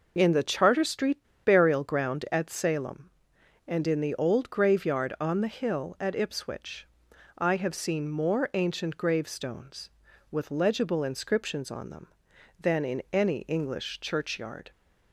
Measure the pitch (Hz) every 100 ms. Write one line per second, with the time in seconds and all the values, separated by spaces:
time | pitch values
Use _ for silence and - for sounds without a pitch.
0 | _ 175 180 156 135 - 190 247 311 -
1 | 269 277 _ _ - 190 165 139 143 143
2 | 131 143 - 165 165 - 170 151 123 -
3 | 139 _ _ _ _ _ - 170 156 151
4 | 147 - 160 226 254 - 202 196 165 135
5 | 131 - 156 185 220 - 247 156 151 180
6 | 190 - 208 - - - - - - _
7 | _ - - - 175 185 190 - - 160
8 | 147 151 160 220 269 190 180 - 165 156
9 | 170 165 156 - 131 120 131 - - _
10 | _ - _ 151 - 147 185 220 180 165
11 | 139 135 - 220 - 147 131 117 - -
12 | - _ _ - - _ 175 160 139 127
13 | - 190 202 135 - 160 139 127 - -
14 | - 156 151 - 113 - - _ _ _
15 | _